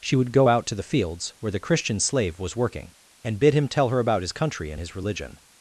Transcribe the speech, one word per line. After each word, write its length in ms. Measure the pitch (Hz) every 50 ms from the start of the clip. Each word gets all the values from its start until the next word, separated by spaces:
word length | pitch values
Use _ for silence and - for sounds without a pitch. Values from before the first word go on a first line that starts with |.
| -
She 120 | - 143
would 160 | 131 127 123
go 180 | 117 135 135
out 180 | 120 117 117 -
to 100 | - 117
the 120 | 98 92 -
fields 440 | - 139 95 82 85 85 - - - _
where 100 | - 107
the 80 | 95 95
Christian 400 | - - 170 156 - - 113 95
slave 400 | - - - 135 107 87 80 -
was 160 | 92 90 -
working 400 | 113 123 113 - 78 - - - _ _ _ _ _ -
and 120 | 117 110
bid 160 | 98 139 151 139
him 140 | 151 147
tell 220 | 131 - 151 139 117
her 100 | 123 127
about 220 | 117 117 110 95
his 100 | 92 87
country 400 | - - 160 156 - - 82 76
and 100 | 76 76
his 160 | 85 85 -
religion. 440 | 98 92 104 101 85 78 60 71 - _ _ _ _